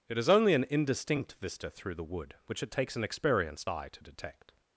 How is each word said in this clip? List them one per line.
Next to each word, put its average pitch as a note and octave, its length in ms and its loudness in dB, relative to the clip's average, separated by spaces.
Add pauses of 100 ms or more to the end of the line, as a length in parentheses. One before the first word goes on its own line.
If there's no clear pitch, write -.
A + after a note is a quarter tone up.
It A#2 80 -2
is A#2 120 2
only G#3 240 8
an C3 160 4
indistinct C#3+ 680 0
vista F2+ 300 -8
through - 260 -8
the E2 80 -8
wood, D#2 320 -8 (120)
which - 160 -6
it A2 80 -8
takes - 260 -4
an A2+ 80 -2
experienced F#2+ 640 0
eye D#2 220 -6
to - 120 -20
detect. - 500 -16 (240)